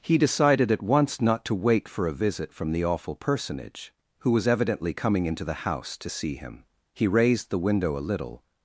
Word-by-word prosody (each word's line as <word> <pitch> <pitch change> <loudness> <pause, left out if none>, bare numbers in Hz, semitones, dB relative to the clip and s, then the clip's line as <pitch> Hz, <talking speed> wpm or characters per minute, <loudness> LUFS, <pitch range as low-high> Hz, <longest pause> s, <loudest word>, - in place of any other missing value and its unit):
He 165 - +4
decided 140 -4 +4
at 110 - +1
once 140 +7 +2
not 115 -1 +2
to 115 - -2
wait 110 +2 +2
for 90 -5 -3
a 75 - -5
visit 105 +3 -3
from 80 0 -4
the 85 +1 -1
awful 85 -1 -3
personage, - - -5 0.3
who - - +1
was 115 0 +2
evidently 115 -9 +1
coming 100 -2 0
into 80 0 -4
the - - -6
house - - -4
to - - -9
see 75 -4 -5
him. - - -15 0.3
He 110 - +1
raised 115 +2 +3
the 95 - -1
window 90 -5 0
a 70 - -6
little - - -6
105 Hz, 210 wpm, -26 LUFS, 85-120 Hz, 0.3 s, He